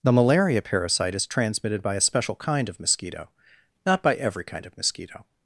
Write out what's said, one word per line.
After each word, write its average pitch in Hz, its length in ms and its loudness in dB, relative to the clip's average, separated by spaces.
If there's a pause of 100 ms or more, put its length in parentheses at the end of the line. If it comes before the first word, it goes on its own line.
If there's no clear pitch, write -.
The 131 80 6
malaria 127 520 4
parasite 90 500 -2
is 95 140 -4
transmitted 107 560 -2
by 98 100 -2
a 98 80 -2
special - 340 0
kind 139 340 -2
of 87 100 -14
mosquito; 82 500 -4 (560)
not 190 160 2
by 139 140 4
every 98 280 -4
kind - 220 -10
of - 100 -18
mosquito. - 520 -6 (180)